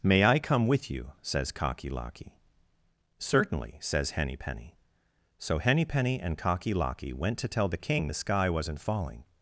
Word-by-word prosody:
"May 95 +1 +7
I 150 +8 +8
come 120 -6 +3
with 140 0 +2
you?" 65 0 -7
says - - -1
Cocky 70 - -4
locky. 60 -3 -9 0.8
"Certainly," - - +1
says - - 0
Henny 70 -1 -2
penny. - - -10 0.6
So - - -1
Henny 145 +7 +4
penny 130 -3 0
and 85 -4 -4
Cocky 90 +4 0
locky 70 -5 -3
went 100 - -2
to 125 - -2
tell 100 -4 +1
the 85 -2 -3
King 150 - 0
the - - -5
sky 95 -3 +1
wasn't 80 -3 -2
falling. 80 - -4
95 Hz, 170 wpm, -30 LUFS, 70-115 Hz, 0.8 s, I